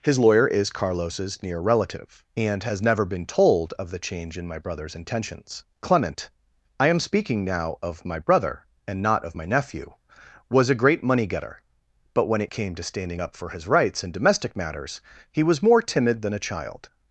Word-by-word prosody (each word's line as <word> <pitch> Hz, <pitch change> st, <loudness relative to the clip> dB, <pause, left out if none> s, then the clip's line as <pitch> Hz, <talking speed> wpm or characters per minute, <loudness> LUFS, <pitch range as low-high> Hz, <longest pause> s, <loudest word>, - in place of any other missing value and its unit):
"His 145 Hz, -3 st, +3 dB
lawyer 110 Hz, -3 st, +7 dB
is 100 Hz, 0 st, +1 dB
Carlos's 95 Hz, +1 st, -4 dB
near 90 Hz, -3 st, -5 dB
relative, 110 Hz, +2 st, -1 dB
and 105 Hz, -4 st, -1 dB
has 100 Hz, -2 st, -4 dB
never 110 Hz, -1 st, +3 dB
been 90 Hz, -2 st, -7 dB
told 80 Hz, -1 st, +4 dB
of 95 Hz, -2 st, -10 dB
the 90 Hz, -, -7 dB
change 85 Hz, -3 st, -8 dB
in 90 Hz, -1 st, -9 dB
my 80 Hz, -2 st, -9 dB
brother's 80 Hz, -1 st, -9 dB
intentions. 105 Hz, +7 st, -8 dB, 0.2 s
Clement -, -, +1 dB, 0.5 s
(I 135 Hz, -, +6 dB
am 170 Hz, +1 st, +4 dB
speaking 145 Hz, -, -1 dB
now 85 Hz, -3 st, -3 dB
of 85 Hz, -1 st, -7 dB
my 85 Hz, -2 st, -6 dB
brother 80 Hz, -, +1 dB, 0.2 s
and 100 Hz, -1 st, -5 dB
not 110 Hz, +1 st, +2 dB
of 85 Hz, -2 st, -10 dB
my -, -, -10 dB
nephew) -, -, -2 dB, 0.5 s
was 130 Hz, +1 st, +5 dB
a 135 Hz, -5 st, +2 dB
great 140 Hz, +5 st, +5 dB
money 125 Hz, -3 st, +2 dB
getter, -, -, -7 dB, 0.5 s
but -, -, +2 dB
when 110 Hz, -1 st, +1 dB
it 105 Hz, -, -5 dB
came 95 Hz, -7 st, -5 dB
to 85 Hz, -, -9 dB
standing 85 Hz, 0 st, -6 dB
up 85 Hz, -, -6 dB
for -, -, -10 dB
his -, -, -12 dB
rights -, -, +3 dB
in -, -, -8 dB
domestic -, -, +2 dB
matters, -, -, -7 dB, 0.3 s
he 155 Hz, -, +2 dB
was 170 Hz, +2 st, +2 dB
more 230 Hz, +1 st, +8 dB
timid 120 Hz, -, +1 dB
than 105 Hz, -1 st, -3 dB
a 105 Hz, -, -5 dB
child. -, -, -9 dB
100 Hz, 195 wpm, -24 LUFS, 85-115 Hz, 0.5 s, more